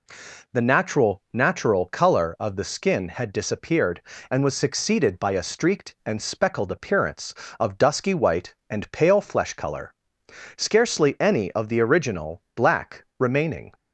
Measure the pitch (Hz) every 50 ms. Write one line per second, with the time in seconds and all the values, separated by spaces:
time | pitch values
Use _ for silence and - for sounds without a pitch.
0 | _ _ - - - - - - - _ - 120 117 123 135 170 180 - - 151
1 | 120 104 95 - _ _ - 113 135 170 180 - - 123 104 92 90 - - -
2 | 175 185 156 98 85 82 82 _ 107 107 98 95 92 - - - - 190 175 107
3 | 92 87 - - 123 107 95 107 - - - - - - 160 160 113 90 - -
4 | _ - - - - - 123 131 139 143 135 - - - - - - - 214 226
5 | 147 104 92 - 107 101 98 92 85 - - - - 170 202 - - - _ _
6 | _ 117 107 107 - - - _ 196 185 - - 101 92 90 - - - 202 196
7 | 117 76 69 - - - - - - - - - 117 104 98 - 123 143 147 -
8 | - 196 190 160 110 92 85 90 - - _ _ _ _ 113 107 90 - - -
9 | 156 175 196 208 - - - 110 85 - - - - 78 73 67 - - _ _
10 | _ _ _ _ _ _ - - - - - - - - - 214 240 233 - -
11 | 160 143 135 _ 156 202 208 120 98 - - 107 113 110 117 117 117 113 147 180
12 | 135 123 101 85 76 78 80 - _ _ _ - 120 156 165 95 - _ - -
13 | _ _ _ _ 127 123 131 143 160 165 110 69 52 98 _ _ _ _